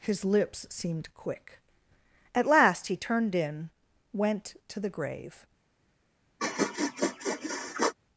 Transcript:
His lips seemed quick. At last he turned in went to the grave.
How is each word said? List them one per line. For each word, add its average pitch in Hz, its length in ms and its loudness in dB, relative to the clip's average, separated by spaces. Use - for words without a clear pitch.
His 196 240 -2
lips 196 440 2
seemed 165 440 -6
quick. - 480 -10
At 240 140 2
last 262 420 6
he 185 100 0
turned 226 380 0
in 156 360 -2
went 208 420 -2
to 208 120 -8
the 202 80 -4
grave. 135 580 -8